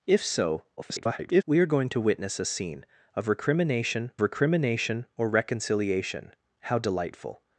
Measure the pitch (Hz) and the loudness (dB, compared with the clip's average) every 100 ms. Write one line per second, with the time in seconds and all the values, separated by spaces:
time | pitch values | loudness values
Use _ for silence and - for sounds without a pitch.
0 | - 202 - - 87 78 _ - - - | 4 2 2 0 0 -2 _ -16 -10 -4
1 | 117 - - 180 175 151 175 143 127 123 | -4 -4 2 2 4 2 4 2 0 0
2 | 110 - 98 - 92 - 90 71 - _ | 0 0 -4 -4 -6 -4 -6 -8 -16 _
3 | _ - 107 104 - 160 170 120 117 117 | _ -6 -2 0 2 2 2 0 -2 -4
4 | 123 - 104 - 143 170 131 113 - 113 | -6 0 0 2 2 4 2 0 -2 -4
5 | 120 - 113 110 - 117 - 107 101 95 | -6 -4 2 2 0 -6 0 0 2 0
6 | 92 - - _ _ _ - 120 113 92 | -2 -10 -12 _ _ _ -2 -2 0 -2
7 | 87 - 58 - _ | -6 -8 -14 -14 _